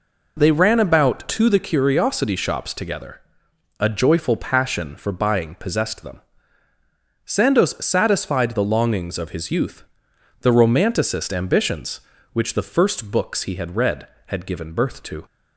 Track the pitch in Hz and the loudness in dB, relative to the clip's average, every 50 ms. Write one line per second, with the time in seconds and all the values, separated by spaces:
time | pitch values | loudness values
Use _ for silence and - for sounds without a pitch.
0 | _ _ _ _ _ _ _ - 147 160 151 151 180 202 226 233 214 175 160 156 | _ _ _ _ _ _ _ 4 4 4 6 4 4 4 4 2 4 4 4 4
1 | 147 131 110 - - - - - 220 233 202 190 - - - 143 131 139 135 151 | 4 2 2 -2 -6 -10 0 2 4 4 4 2 0 0 0 2 2 4 2 2
2 | 202 269 262 - - 110 95 - - - 80 69 - - - - 95 85 78 76 | 0 0 0 -2 -2 -2 -2 -2 -2 -4 -4 -4 -6 -8 -10 -8 -8 -8 -8 -8
3 | 69 - - - _ _ _ _ _ _ _ _ _ _ _ _ - 113 107 - | -10 -14 -18 -20 _ _ _ _ _ _ _ _ _ _ _ _ -2 -2 0 2
4 | 127 139 165 165 - - 117 - - - - 131 131 - - - 82 71 71 - | 2 2 2 2 2 0 -2 -2 -2 0 0 0 0 0 -4 -6 -6 -8 -10 -8
5 | - 101 92 87 107 104 107 95 85 78 76 _ - 95 85 107 110 - - - | -6 -6 -4 -2 -2 0 0 -2 -2 -6 -12 _ -8 -4 -2 -2 -4 -4 -6 -10
6 | - 67 65 - _ _ _ _ _ _ _ _ _ _ _ _ _ _ _ _ | -12 -16 -16 -16 _ _ _ _ _ _ _ _ _ _ _ _ _ _ _ _
7 | _ _ _ _ _ - - - 220 269 277 262 185 - - - - - - 180 | _ _ _ _ _ -4 0 2 2 4 6 4 4 4 0 -4 -4 0 0 2
8 | 208 226 202 - - - 147 131 123 117 113 104 101 104 107 113 120 120 110 95 | 2 2 2 0 0 -2 0 0 0 0 0 -2 0 2 2 2 2 2 0 -2
9 | 87 87 85 - 82 82 - 85 - - 156 180 139 - - - - _ _ _ | -4 -6 -6 -6 -8 -6 -6 -8 -6 -4 -2 -2 -2 -4 -6 -16 -20 _ _ _
10 | _ _ _ _ _ _ _ _ - 127 117 120 117 117 117 139 196 233 233 - | _ _ _ _ _ _ _ _ 0 4 6 6 6 6 4 2 2 2 2 0
11 | 131 - - 85 - - 95 90 92 92 147 208 - - - 78 58 - - - | 0 0 -2 -4 -4 -4 -4 -4 0 0 0 0 0 -2 -6 -6 -8 -12 -12 -12
12 | _ _ _ _ _ _ _ 113 113 - - 110 - - - 170 185 202 - - | _ _ _ _ _ _ _ -4 -4 -2 -2 -4 -4 -2 0 2 2 2 0 -6
13 | 110 104 107 113 - - - - - - 90 95 90 85 87 107 127 117 73 71 | -8 -4 -4 -4 -4 -2 -6 -6 -4 -4 -6 -6 -6 -6 -2 -2 -2 -2 -2 -4
14 | - _ _ _ _ - 101 92 90 - 90 80 80 80 80 110 127 127 - - | -10 _ _ _ _ -8 -8 -8 -4 -6 -6 -6 -6 -6 -2 -2 -2 -2 -4 -12
15 | - - 85 76 71 _ _ _ _ _ _ | -12 -10 -10 -10 -12 _ _ _ _ _ _